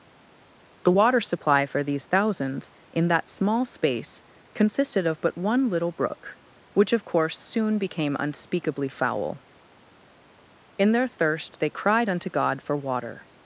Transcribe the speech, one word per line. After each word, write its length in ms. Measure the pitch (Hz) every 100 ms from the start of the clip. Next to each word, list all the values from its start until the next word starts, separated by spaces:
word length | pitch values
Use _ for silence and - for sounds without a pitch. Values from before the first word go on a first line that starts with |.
| - - - - - - - -
The 80 | 170
water 300 | 185 220 254
supply 480 | - 175 - 139 139
for 160 | 143
these 220 | 143 143 -
thousands 680 | 190 214 196 135 139 - - -
in 160 | 165 170
that 220 | 165 -
small 360 | - 196 226 254
space 580 | - 151 120 - - - - -
consisted 520 | - 214 - 277 196 165
of 160 | 160
but 160 | 165 -
one 320 | 190 247 262
little 220 | 170 170
brook 480 | - 135 - - - - - _
which 180 | - 208
of 120 | 226
course 340 | - 170 160 -
soon 400 | - 233 214 214
became 380 | 190 - 151 143
unspeakably 680 | 147 147 - 175 160 147 135
foul. 540 | - 123 110 78 139 - - _ - - - - - - - - - - -
In 160 | 202
their 140 | 233 254
thirst 520 | - 160 156 - -
they 100 | 156
cried 400 | - 202 226 226
unto 200 | 180 180
God 320 | 147 135 139
for 140 | - 147
water. 520 | 135 127 117 107 - -